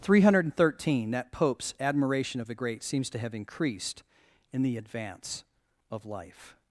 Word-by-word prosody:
Three 205 +1 +8
hundred 190 -6 +7
thirteen, 150 -8 +3
that 125 0 -3
'Pope's 140 -5 0
admiration 135 -2 +1
of 115 - -6
the 120 - -8
Great 115 -2 -5
seems 135 -3 -1
to 120 - -7
have 115 0 -6
increased 110 - -4 0.5
in 130 0 0
the 125 -3 +1
advance 110 -4 -8 0.5
of 110 0 -9
life.' 105 -2 -13
125 Hz, 160 wpm, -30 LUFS, 110-145 Hz, 0.5 s, Three